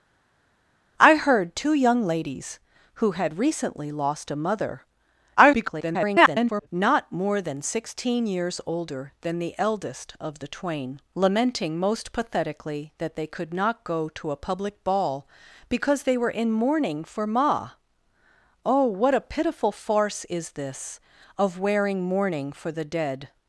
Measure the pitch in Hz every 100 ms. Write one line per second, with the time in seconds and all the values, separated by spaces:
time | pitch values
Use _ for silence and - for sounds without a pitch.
0 | _ _ _ _ _ _ _ _ _ _
1 | 262 208 - 240 175 - 294 302 247 240
2 | 196 165 156 131 - - _ _ _ -
3 | 220 170 165 156 277 - 214 - 147 147
4 | 143 147 - 147 160 214 139 127 _ _
5 | _ _ _ - 269 254 - 156 165 170
6 | 202 202 320 220 240 208 - 175 208 294
7 | - 160 202 202 170 139 - 226 - -
8 | 247 240 226 180 175 175 - 170 165 135
9 | 135 _ 170 170 170 - 208 214 156 127
10 | - - 151 147 165 - 185 151 127 139
11 | _ 175 190 202 247 247 170 160 190 226
12 | - - 226 190 156 - 156 147 151 _
13 | 160 - 156 - 160 175 208 233 - 165
14 | 156 - 160 143 - 185 202 _ 185 196
15 | 170 139 - - - - - 240 - 285
16 | - 254 240 - 226 220 247 311 233 151
17 | 165 - 214 226 294 143 104 - _ _
18 | _ _ _ _ _ _ - 269 262 190
19 | 254 254 - - 330 - 220 - - 214
20 | 208 - - 175 160 - 139 131 - -
21 | _ _ - - 196 180 196 208 202 196
22 | 180 190 196 156 139 - 170 160 151 170
23 | 151 135 143 _